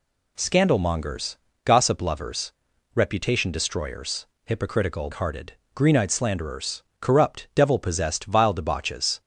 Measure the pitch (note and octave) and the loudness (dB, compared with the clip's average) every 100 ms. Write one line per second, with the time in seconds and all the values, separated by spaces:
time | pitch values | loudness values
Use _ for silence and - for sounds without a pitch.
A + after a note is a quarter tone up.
0 | _ _ _ - - F3+ F#3+ A#2 F2 E2 | _ _ _ -10 0 2 4 4 2 0
1 | D2 C2 - - _ _ - A#2+ - G2 | -4 -8 -10 -12 _ _ 4 6 6 0
2 | F2 D2 B1 - - _ _ _ _ - | -2 -4 -6 -8 -10 _ _ _ _ 0
3 | G2+ G2 - B2 G2 D#2+ - F2+ C#2+ B1 | 0 0 -2 0 -2 -4 -4 -4 -6 -8
4 | C2 - - _ - A2+ G2+ - F#2 E2+ | -8 -10 -10 _ -6 -4 -2 0 0 -2
5 | D2 - E2+ C#2+ E2 - _ - D3+ C#3+ | -8 -4 -4 -4 -14 -20 _ 2 4 4
6 | G2 - A#2+ F#2 D#2 C2+ - - _ _ | 2 -2 -2 -2 -6 -8 -8 -10 _ _
7 | - C3+ C#3+ - - - C#3+ A#2+ - E2+ | 2 4 4 -2 -4 2 4 2 0 -2
8 | D#2+ - - A2 A2 F2 E2 C#2 - B1 | -2 -4 0 4 4 2 -4 -4 -4 -4
9 | - - | -4 -4